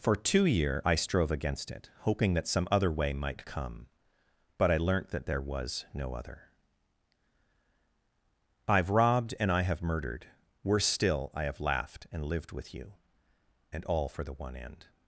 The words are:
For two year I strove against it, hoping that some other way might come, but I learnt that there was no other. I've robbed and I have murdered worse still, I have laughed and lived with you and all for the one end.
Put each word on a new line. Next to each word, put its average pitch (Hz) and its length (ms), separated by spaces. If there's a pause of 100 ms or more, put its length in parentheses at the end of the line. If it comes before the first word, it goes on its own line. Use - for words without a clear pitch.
For 107 140
two 196 320
year 73 380
I 85 100
strove 80 340
against 73 420
it, - 180 (140)
hoping 107 320
that 82 120
some 90 240
other 98 180
way 76 240
might 69 320
come, 60 420 (720)
but 92 140
I 82 60
learnt 92 320
that 69 160
there 71 160
was 67 520
no 65 200
other. 60 300 (2250)
I've 95 260
robbed 117 500
and 98 100
I 90 120
have 85 200
murdered 78 440 (360)
worse 101 220
still, 76 500
I 76 80
have 71 160
laughed 69 540
and 78 100
lived 78 300
with - 200
you 98 200 (800)
and 80 120
all 80 220
for - 160
the 67 80
one 65 240
end. 62 320 (200)